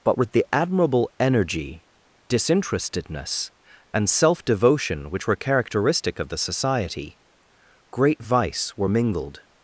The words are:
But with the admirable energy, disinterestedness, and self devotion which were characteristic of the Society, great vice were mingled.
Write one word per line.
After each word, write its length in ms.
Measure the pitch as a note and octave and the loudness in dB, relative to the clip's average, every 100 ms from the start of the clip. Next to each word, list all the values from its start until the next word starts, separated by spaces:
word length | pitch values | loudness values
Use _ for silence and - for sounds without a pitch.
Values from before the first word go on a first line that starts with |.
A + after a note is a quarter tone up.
But 140 | - - | 2 0
with 140 | A#2 | 2
the 140 | A#2 - | 2 2
admirable 580 | C#3 F3 F#3 E3 B2 - _ | -2 0 2 2 2 0 _
energy, 680 | C3 B2+ F#2+ D#2+ C#2+ E2 _ _ _ _ _ | 2 2 0 -4 -8 -14 _ _ _ _ _
disinterestedness, 1200 | A#2 - F3+ F#3+ F#2 - F2+ - D2+ C#2+ - - _ _ - _ | 0 2 0 0 -4 -4 -6 -8 -10 -6 -6 -6 _ _ -20 _
and 160 | G#2+ G#2 | -2 2
self 340 | - D#3+ E3+ | 4 4 2
devotion 680 | - G#2 A#2 D3 - D2+ D2 | 0 4 4 4 0 -6 -6
which 160 | F#2+ - | -6 -2
were 80 | |
characteristic 840 | G2+ C3+ C3+ A#2 G#2+ A2 E3+ - - | -2 0 0 0 0 0 0 -2 -6
of 100 | C#2+ | -8
the 80 | D#2+ | -6
Society, 840 | - F2+ C3+ C3 F2 - - _ _ _ _ _ _ _ _ | -4 -2 -2 -2 -4 -8 -12 _ _ _ _ _ _ _ _
great 300 | - C#3+ D#3 | 0 2 2
vice 540 | A2+ B2 F#2+ - - - | 0 0 0 -4 -8 -2
were 120 | G2 | 0
mingled. 540 | A2 A#2+ E2+ C#2+ C#2+ _ _ | 2 0 -2 -6 -12 _ _